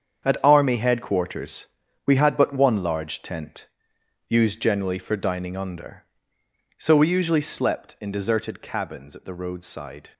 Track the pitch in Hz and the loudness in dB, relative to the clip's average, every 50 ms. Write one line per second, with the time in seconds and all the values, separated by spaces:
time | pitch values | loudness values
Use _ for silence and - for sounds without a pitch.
0 | _ _ _ _ _ 139 135 - - 143 147 147 143 135 123 110 117 127 123 120 | _ _ _ _ _ 0 0 4 6 6 6 6 6 2 0 2 2 0 0 0
1 | - - 101 92 87 85 - 76 67 - - - - _ _ _ _ _ _ _ | -2 -2 -2 -2 -2 -2 -6 -8 -4 -4 -6 -6 -6 _ _ _ _ _ _ _
2 | _ - 139 131 147 151 123 117 139 - 143 131 139 131 113 101 90 85 80 80 | _ 2 4 6 4 2 4 4 2 2 4 2 4 4 4 2 0 0 -2 -2
3 | 80 80 - - - - 90 82 76 73 _ - - _ _ _ _ _ _ _ | -4 -6 -8 -8 -6 -8 -8 -8 -8 -10 _ -18 -18 _ _ _ _ _ _ _
4 | _ _ _ _ _ _ 113 117 113 107 98 - - 113 104 98 98 92 92 95 | _ _ _ _ _ _ 2 4 4 2 0 0 0 0 0 0 -2 -4 -4 -6
5 | - - 107 98 98 98 90 90 90 90 92 95 95 95 90 82 69 - - - | -4 -4 -4 -2 0 -2 -2 -2 -6 -6 -6 -6 -6 -6 -8 -10 -12 -14 -16 -18
6 | _ _ _ _ _ _ _ _ _ _ _ _ _ _ _ _ - - 160 147 | _ _ _ _ _ _ _ _ _ _ _ _ _ _ _ _ 2 4 6 6
7 | 151 165 180 185 180 160 165 151 147 - - - 131 110 95 - - - - _ | 6 4 2 0 0 2 0 2 2 0 0 2 0 0 0 -2 -8 -16 -14 _
8 | 107 101 95 101 95 104 113 110 - - 101 - - - - 107 98 85 80 67 | -8 -6 -4 -2 0 0 0 0 -2 -6 -10 -12 -12 -8 -6 -6 -6 -6 -10 -14
9 | 67 71 - - _ 95 92 87 90 90 92 90 - - - - 76 67 69 76 | -14 -16 -18 -14 _ -10 -8 -6 -6 -8 -8 -6 -6 -6 -6 -6 -8 -12 -14 -16
10 | 76 - _ | -18 -20 _